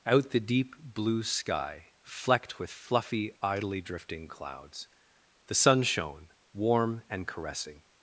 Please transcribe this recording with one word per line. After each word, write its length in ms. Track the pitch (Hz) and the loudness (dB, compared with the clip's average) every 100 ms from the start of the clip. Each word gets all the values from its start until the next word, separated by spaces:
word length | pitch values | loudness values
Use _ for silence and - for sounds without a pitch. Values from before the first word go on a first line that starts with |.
Out 280 | 120 131 139 | 6 4 4
the 80 | 120 | -2
deep 340 | 107 123 127 - | 2 2 0 -8
blue 420 | 147 110 107 113 | -12 -2 0 0
sky, 720 | 110 - - 80 71 78 - _ | -2 -4 -2 -2 -4 -10 -18 _
flecked 560 | - - - 123 - - | -18 -6 2 2 2 -10
with 140 | 87 | -8
fluffy, 680 | - - 120 - 113 107 - | -10 0 0 2 -4 -4 -2
idly 400 | 98 101 104 98 | -2 0 -2 -4
drifting 480 | 87 87 - 82 78 | -6 -10 -8 -10 -10
clouds, 580 | - 71 67 73 - - _ _ _ _ _ - | -12 -10 -12 -14 -16 -16 _ _ _ _ _ -4
the 80 | |
sun 280 | - 143 131 | 4 6 6
shone 460 | 123 - 80 73 80 _ _ | 4 0 -4 -10 -20 _ _
warm 500 | 101 110 117 113 113 - | -2 2 4 2 -2 -8
and 180 | 98 90 | -8 -8
caressing. 560 | - 78 73 76 76 _ _ | -8 -8 -8 -12 -14 _ _